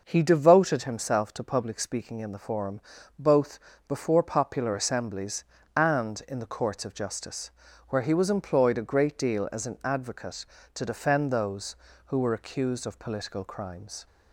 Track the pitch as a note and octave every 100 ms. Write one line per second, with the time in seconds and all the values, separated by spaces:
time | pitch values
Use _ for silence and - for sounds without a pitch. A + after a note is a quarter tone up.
0 | - E3+ D#3+ D#3+ D3+ F#3+ F3+ C#3 C#3 A2+
1 | - A2+ G#2+ - A#2 C3 A#2 A2 - A#2+
2 | - A2+ G#2+ G2 - A2 G2 G#2 - -
3 | - - D3 D3 C#3 - - - _ C#3
4 | - E3 E3 D#3 C3+ - A#2 G2+ - B2+
5 | A#2 G2 G2+ - - _ _ - D#3+ C#3+
6 | A2 G#2 - C3 A2+ - A#2 G2 G#2 -
7 | G2 - - - - _ - - _ C3+
8 | B2+ D#3+ F#3 G3+ - C#3+ B2 A#2 G#2+ C#3
9 | D3 - C3 G#2 G2+ A2+ A#2+ - B2+ C3+
10 | B2 - F#2 - - - - - A#2 A2
11 | D3+ C#3+ C#3+ B2 G#2 G2 - - - -
12 | _ C3+ B2 A2+ - - C3 B2 A2 -
13 | - G#2+ - G2+ F#2+ - G2 F2+ G#2 -
14 | - _ _